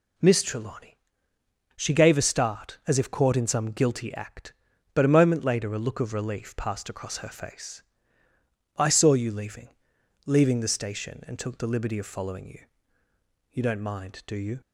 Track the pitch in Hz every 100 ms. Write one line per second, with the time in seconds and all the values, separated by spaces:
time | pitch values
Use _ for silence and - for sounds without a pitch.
0 | _ _ 175 190 - 123 107 - - _
1 | _ _ _ _ _ _ _ - - 147
2 | 160 143 - - 117 104 - - - 131
3 | - - 131 127 117 117 110 107 123 117
4 | 113 - 110 - - _ _ _ _ -
5 | 135 156 170 165 131 120 110 107 113 -
6 | 113 107 107 101 - - 113 98 - -
7 | - - 110 - - - - - _ _
8 | _ _ _ _ _ _ _ - 151 -
9 | 160 135 117 104 104 117 120 _ _ _
10 | _ _ - 143 135 120 110 - 104 101
11 | - - - 120 127 120 113 120 110 107
12 | 98 - 95 92 98 - _ _ _ _
13 | _ _ _ _ _ - 120 104 104 101
14 | 95 - - 104 101 127 _